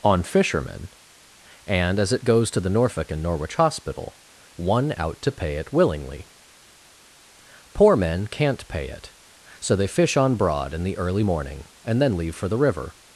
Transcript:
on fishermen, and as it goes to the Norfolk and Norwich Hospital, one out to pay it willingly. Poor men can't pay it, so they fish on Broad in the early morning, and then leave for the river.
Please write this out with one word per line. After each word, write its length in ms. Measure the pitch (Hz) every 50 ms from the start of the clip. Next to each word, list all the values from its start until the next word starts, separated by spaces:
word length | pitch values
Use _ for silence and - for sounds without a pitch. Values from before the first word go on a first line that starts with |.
| -
on 200 | 104 98 90 87
fishermen, 640 | - - 196 196 - - 82 67 - - - - - - - - - - - - - - - - - - - -
and 320 | - 101 90 90 90 95 104
as 140 | 101 92 120
it 100 | 110 -
goes 260 | 123 113 113 117 -
to 80 | - -
the 100 | 92 95
Norfolk 420 | 95 113 123 120 - - 78 -
and 100 | 90 78
Norwich 340 | 80 87 85 73 76 - -
Hospital, 640 | - 165 156 - - - - 67 - - - - - - - - - - - -
one 380 | - 85 90 107 120 135 151 -
out 240 | - 80 80 - -
to 100 | - 139
pay 240 | - - - 76 73
it 180 | 73 80 - -
willingly. 540 | 160 180 - 82 76 69 64 71 76 - - - - - - - - - - - - - - - - - - - - - - - - - - - - - - -
Poor 220 | - 202 214 190
men 320 | 113 90 80 82 90 104
can't 400 | 107 - - 147 143 123 - -
pay 200 | - - 80 69
it, 240 | 69 - - - - - - - - - - - - - -
so 160 | - - 113
they 120 | 92 98
fish 280 | 95 - - 175 151 -
on 200 | 143 131 131 127
Broad 380 | 101 104 87 76 71 67 71 73
in 100 | 85 85
the 120 | 95 90
early 280 | - 90 90 92 104
morning, 440 | 110 101 87 78 69 65 69 69 71 - - - -
and 160 | 113 113 123
then 160 | 143 135 98
leave 180 | 85 85 82 80
for 140 | - - 92
the 80 | 107
river. 380 | 120 147 139 92 71 65 - - - - - -